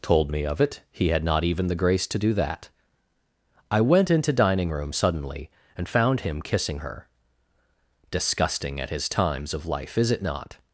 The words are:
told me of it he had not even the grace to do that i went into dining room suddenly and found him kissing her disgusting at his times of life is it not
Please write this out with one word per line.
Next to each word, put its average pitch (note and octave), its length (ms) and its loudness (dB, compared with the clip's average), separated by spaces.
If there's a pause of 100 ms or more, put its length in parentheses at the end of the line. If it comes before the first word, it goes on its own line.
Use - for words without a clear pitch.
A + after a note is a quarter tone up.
told D#2 300 4
me D2 140 -2
of D2+ 140 -4
it C#3+ 220 0 (100)
he F2 180 0
had D#2+ 140 2
not D#2+ 200 2
even F2 240 0
the F2 80 0
grace F#2 320 2
to - 120 -4
do G#2 140 0
that E2 360 -4 (1000)
i G#2+ 120 4
went F3 300 4
into D#3 220 2
dining F#2+ 380 2
room D2 220 -4
suddenly C#2+ 560 -2 (280)
and F2 100 -4
found B2 340 2
him D2+ 200 -4
kissing D#2 380 -4
her C#2 280 -10 (1040)
disgusting D#2 680 -2
at C2+ 100 -6
his D2 180 -6
times D2+ 460 -2
of E2 120 -6
life C#2+ 320 -4
is A#2 140 2
it A2+ 120 -2
not D2 360 -6 (160)